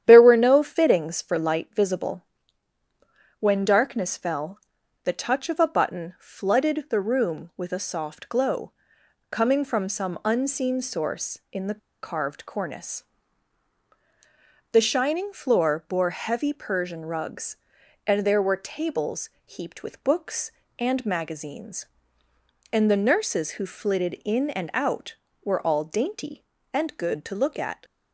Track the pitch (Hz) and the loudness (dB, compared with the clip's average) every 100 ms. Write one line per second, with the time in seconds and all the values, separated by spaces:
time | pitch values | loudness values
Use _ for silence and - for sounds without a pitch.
0 | - 233 240 233 247 277 294 - 320 185 | 12 12 12 8 6 4 4 2 4 4
1 | 156 170 - 165 160 165 - - 196 180 | 0 -10 -4 -2 0 -2 -2 -2 0 0
2 | - 180 _ _ _ _ _ _ _ _ | -4 -8 _ _ _ _ _ _ _ _
3 | _ _ _ _ 208 196 196 208 269 233 | _ _ _ _ 2 2 4 4 4 -2
4 | 180 - - 151 156 196 _ _ _ _ | -6 -4 -4 -4 -6 -12 _ _ _ _
5 | - 175 - 262 - 330 320 247 - 175 | -6 -4 -2 -2 -2 0 2 2 0 -2
6 | 165 - - - 190 233 302 302 - 214 | -12 -14 -20 -6 0 2 2 -2 -2 -2
7 | 196 262 202 151 170 - 175 185 - 170 | 0 0 0 -4 -12 -10 -6 -6 -6 -6
8 | 156 - - 240 262 175 - _ _ _ | -8 -12 -6 -2 -2 -4 -8 _ _ _
9 | _ _ _ - 226 277 277 220 190 - | _ _ _ -2 0 0 0 -4 -4 -6
10 | 190 180 214 233 269 - 254 254 254 170 | -6 -4 -2 -2 -2 -4 -4 -4 -4 -4
11 | 156 - - - _ 196 190 214 _ _ | -4 -6 -10 -14 _ -8 -8 -10 _ _
12 | - 165 143 - - 214 170 - - - | -10 -6 -6 -8 -10 -8 -8 -10 -12 -16
13 | _ _ _ _ _ _ _ _ _ _ | _ _ _ _ _ _ _ _ _ _
14 | _ _ _ _ _ _ _ 226 220 262 | _ _ _ _ _ _ _ 2 2 0
15 | 277 330 403 - - 214 160 156 _ 180 | -2 -2 -6 -8 0 2 2 0 _ -2
16 | 180 170 - 226 294 285 - 185 180 165 | -2 -4 -6 -2 -4 -6 -4 -4 -4 -8
17 | 160 160 156 - - - _ _ _ _ | -8 -6 -8 -10 -14 -16 _ _ _ _
18 | - 202 202 208 190 190 - - 320 160 | -2 0 2 2 2 -2 -4 -8 -6 -4
19 | 147 - - _ _ - 170 - - - | -6 -8 -12 _ _ -12 -12 -10 -14 -4
20 | - 349 - - - _ _ - 247 262 | -2 0 -2 -12 -12 _ _ -6 -2 -2
21 | 226 175 160 151 147 143 185 175 - _ | -2 -4 -4 -10 -10 -12 -12 -14 -16 _
22 | _ _ _ _ _ _ _ 220 214 202 | _ _ _ _ _ _ _ 2 4 4
23 | 208 381 427 180 156 - 190 - 208 190 | 2 0 0 -4 -4 -8 -10 -6 -2 0
24 | 180 - 208 226 294 240 170 - 285 - | -2 -4 -4 -2 -2 -4 -6 -2 -2 -4
25 | - - _ _ - 190 165 151 156 208 | -10 -20 _ _ -4 -2 0 -2 -2 -4
26 | 320 427 - - _ _ _ 277 320 - | -4 -6 -12 -14 _ _ _ -4 -4 -4
27 | 170 170 - 196 285 - 131 - - _ | -4 -4 -6 -4 -4 -2 -8 -10 -18 _
28 | _ | _